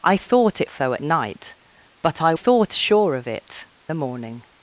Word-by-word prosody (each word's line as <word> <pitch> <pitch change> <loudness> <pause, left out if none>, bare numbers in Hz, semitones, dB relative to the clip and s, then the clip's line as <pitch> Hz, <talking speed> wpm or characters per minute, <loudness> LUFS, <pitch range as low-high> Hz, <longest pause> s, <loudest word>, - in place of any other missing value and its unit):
I 190 - +4
thought 230 0 +2
it - - -3
so 130 -2 -2
at 140 - -7
night, 145 -9 -3 0.5
but 165 -1 -1
I 165 0 +4
thought 220 +4 +2
sure 210 -6 +4
of 125 -2 -7
it 110 - -9 0.2
the 155 - -6
morning. 120 -6 -8
160 Hz, 180 wpm, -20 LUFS, 125-200 Hz, 0.5 s, I